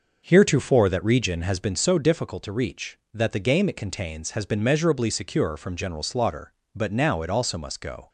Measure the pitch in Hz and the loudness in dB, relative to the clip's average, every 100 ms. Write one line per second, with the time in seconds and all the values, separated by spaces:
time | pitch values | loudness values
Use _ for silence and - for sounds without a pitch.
0 | _ _ - 175 202 135 - 131 98 90 | _ _ 6 8 8 4 4 4 6 2
1 | 98 123 92 85 85 92 104 92 - 180 | 2 2 2 -2 -2 -2 -2 -2 2 2
2 | 139 160 120 92 - 101 113 - - - | 2 0 -4 -8 -6 -4 -4 -6 -14 -14
3 | _ 107 113 110 98 156 196 - 101 - | _ -2 -2 0 0 2 0 -2 -8 -6
4 | 85 78 82 - 101 104 113 151 165 131 | -8 -8 -8 -8 -4 0 2 2 2 2
5 | 113 - 98 170 92 76 98 87 98 80 | -2 -2 -4 -2 -2 -4 -8 -6 -6 -6
6 | - 123 113 73 76 _ _ - 104 107 | -6 0 -2 -2 -16 _ _ -6 -4 0
7 | 151 87 82 107 123 90 69 - 78 60 | 0 0 -2 -2 -2 -6 -10 -10 -12 -12
8 | - | -16